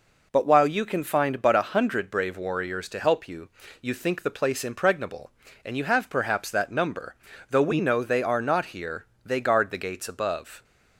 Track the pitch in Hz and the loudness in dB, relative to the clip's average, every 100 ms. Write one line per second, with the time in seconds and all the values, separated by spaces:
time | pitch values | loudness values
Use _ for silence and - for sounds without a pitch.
0 | _ _ _ 139 143 151 147 180 220 180 | _ _ _ 0 6 6 6 0 -2 -4
1 | 147 151 143 127 120 110 - 208 240 113 | 0 0 0 2 4 4 4 0 0 -2
2 | 95 101 95 92 92 92 90 92 - 98 | -2 -2 -2 -4 -4 -4 -4 -6 -8 -2
3 | 147 165 - 85 82 _ - - 123 120 | 0 0 -2 -14 -14 _ -20 -10 -6 -4
4 | 170 180 - - 135 131 123 117 185 175 | -2 -2 -4 -2 -2 -2 -6 0 0 0
5 | 117 - - _ - - - 127 143 247 | -6 -10 -16 _ -20 -16 -8 -6 0 0
6 | - 139 110 104 - 107 101 127 175 107 | 0 -2 0 -2 0 -2 0 -2 -2 -4
7 | - _ - - - 135 151 247 160 120 | -12 _ -20 -20 0 2 4 2 2 2
8 | 117 123 113 120 120 170 - 95 85 80 | 2 0 2 0 0 0 -2 -8 -8 -10
9 | _ _ - 127 123 113 101 98 92 90 | _ _ -6 -2 2 2 2 -2 -6 -8
10 | - 90 104 82 76 - _ _ _ | -12 -4 -4 -4 -8 -20 _ _ _